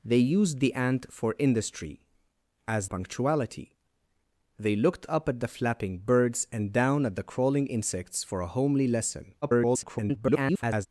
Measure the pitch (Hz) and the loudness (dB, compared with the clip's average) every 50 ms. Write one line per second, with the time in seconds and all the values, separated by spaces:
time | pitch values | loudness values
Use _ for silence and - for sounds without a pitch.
0 | _ 113 120 123 123 131 165 202 214 175 147 127 135 123 - 131 127 127 131 127 | _ 4 4 4 4 4 4 4 2 2 2 0 0 0 2 0 0 0 0 0
1 | - - - - - 110 - - 143 135 120 113 101 - - - - 78 - _ | -4 -8 -8 -4 -2 -2 0 2 2 4 4 2 0 -2 -8 -10 -10 -10 -12 _
2 | _ _ _ _ _ _ _ _ _ _ _ _ _ - 110 107 95 - - 95 | _ _ _ _ _ _ _ _ _ _ _ _ _ -2 -2 -2 -2 -4 -6 -6
3 | 98 - - - 123 139 156 151 120 - - - 69 _ _ _ _ _ _ _ | -6 -8 -6 -2 0 0 0 0 -2 -4 -8 -14 -16 _ _ _ _ _ _ _
4 | _ _ _ _ _ _ _ _ _ _ _ - 104 107 104 104 123 180 175 - | _ _ _ _ _ _ _ _ _ _ _ -2 0 0 2 4 2 2 2 0
5 | - - 160 156 - 151 127 120 123 113 - - 120 117 117 - 107 95 92 90 | -8 -4 -4 -2 -2 -2 -4 -2 -6 -6 -4 -2 -2 -2 -2 -2 -4 -6 -6 -6
6 | 98 110 123 123 123 120 120 - - _ - 110 104 98 101 120 123 135 139 147 | 0 2 4 4 4 2 0 -4 -8 _ -4 -4 -4 0 0 0 2 2 2 2
7 | 139 113 95 104 98 - - - 127 135 139 143 139 - - 113 104 - - 92 | 0 -2 -2 -6 -10 -8 -4 0 0 2 2 0 -2 0 -2 -4 -4 -4 -6 -6
8 | 90 - - - - - 101 92 90 87 - 127 135 143 143 135 135 123 117 113 | -8 -8 -8 -10 -8 -6 -6 -6 -6 -4 -2 0 0 2 2 2 2 2 2 0
9 | 110 - - - - 95 - _ 147 143 120 120 120 120 127 - - - - 120 | 0 -4 -8 -8 -14 -16 -8 _ 0 2 4 4 6 4 2 0 -2 -6 -6 -4
10 | 107 104 139 104 - 131 135 143 135 139 175 - - 117 110 107 98 _ | -2 -2 -2 0 2 2 2 2 2 0 0 0 0 -2 -2 -2 -2 _